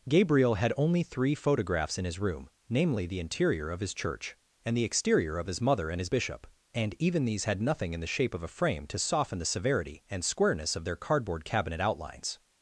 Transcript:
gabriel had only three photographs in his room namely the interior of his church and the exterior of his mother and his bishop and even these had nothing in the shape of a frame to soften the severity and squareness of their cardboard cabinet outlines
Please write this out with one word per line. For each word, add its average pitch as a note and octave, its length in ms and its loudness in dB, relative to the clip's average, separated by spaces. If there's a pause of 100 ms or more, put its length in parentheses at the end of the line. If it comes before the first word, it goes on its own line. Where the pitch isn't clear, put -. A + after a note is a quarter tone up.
gabriel C#3 460 6
had A2+ 220 2
only E3+ 260 4
three C3+ 320 0
photographs F#2 640 0
in F#2 60 -2
his E2+ 120 -4
room E2 320 -2 (180)
namely A#2+ 380 2
the F2+ 140 -4
interior E2+ 500 0
of F2+ 120 -4
his G2 120 -4
church - 420 -6 (300)
and A#2 100 0
the A#2 80 2
exterior G#2+ 540 0
of E2+ 80 -4
his F2+ 160 -4
mother A2 300 2
and F2 100 -2
his F2 80 -4
bishop E2+ 400 -4 (260)
and A2 280 -2
even E3 240 2
these A2 200 -2
had G2+ 160 0
nothing A2 340 -2
in E2 60 -6
the E2 60 -4
shape B2 280 0
of E2+ 100 -6
a E2 40 -8
frame D#2+ 380 -2
to G2+ 120 -6
soften C3+ 420 0
the D#2+ 40 -4
severity F2+ 640 -2
and F#2 160 -4
squareness C3 520 0
of E2+ 80 -6
their F2 120 -2
cardboard G2 480 -2
cabinet E2+ 360 -2
outlines D#2+ 580 -4 (240)